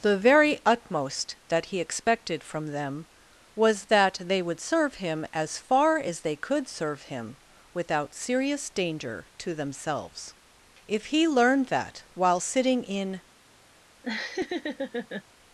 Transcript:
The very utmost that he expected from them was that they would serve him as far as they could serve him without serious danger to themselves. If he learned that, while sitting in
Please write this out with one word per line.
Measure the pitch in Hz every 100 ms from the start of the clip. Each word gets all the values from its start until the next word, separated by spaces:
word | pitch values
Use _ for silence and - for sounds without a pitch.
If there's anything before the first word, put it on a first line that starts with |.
The | 214 196
very | 220 294 302 -
utmost | 208 233 - 165 139 - - - _
that | 165
he | - 190
expected | 165 - - 226 - 160
from | - 156 151
them | 143 143 143 165 _ _ - _
was | - 220 208
that | - 208 196 -
they | 180 190
would | 170 165
serve | - 330 294
him | - 180 156 156
as | 160 156 -
far | - 262 311 320
as | 175 165
they | 165
could | 151 - 294 262
serve | - 156 139
him | - 131 113 135 _ - -
without | 175 170 156 143
serious | - - 254 277 285 -
danger | - 175 156 139 104 - -
to | 190
themselves. | 151 143 135 - 135 92 - - - _ _ _ - -
If | 208 -
he | 311 330
learned | 262 240 277 254
that, | 143 110 - -
while | - 180 180
sitting | - 262 254 254
in | - 196 190 190 - _ _ _ _ _ _ _ 240 220 - - - 359 311 - 262 240 - 196 - _ _